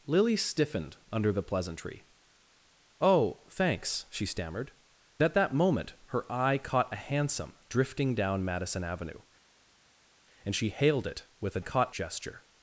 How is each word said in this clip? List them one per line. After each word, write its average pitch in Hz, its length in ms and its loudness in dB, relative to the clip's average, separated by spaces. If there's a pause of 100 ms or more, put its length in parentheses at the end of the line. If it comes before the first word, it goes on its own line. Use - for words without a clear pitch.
Lily 208 300 4
stiffened 113 600 -2 (140)
under 107 200 2
the 98 120 0
pleasantry. 87 600 -6 (960)
"Oh, 175 500 4
thanks," - 600 -2
she - 160 -4
stammered; 90 460 -6 (520)
at 160 100 4
that 196 200 2
moment 151 420 2 (120)
her - 240 -4
eye 131 260 2
caught - 360 0
a - 40 -6
hansom 143 600 -2 (120)
drifting 131 460 2
down 98 300 2
Madison 90 380 -2
Avenue, 85 380 -6 (1200)
and 101 100 -2
she 107 140 -2
hailed 139 380 2
it - 180 -10 (140)
with 98 160 -4
a 95 40 0
caught - 360 -2
gesture. - 520 -8 (180)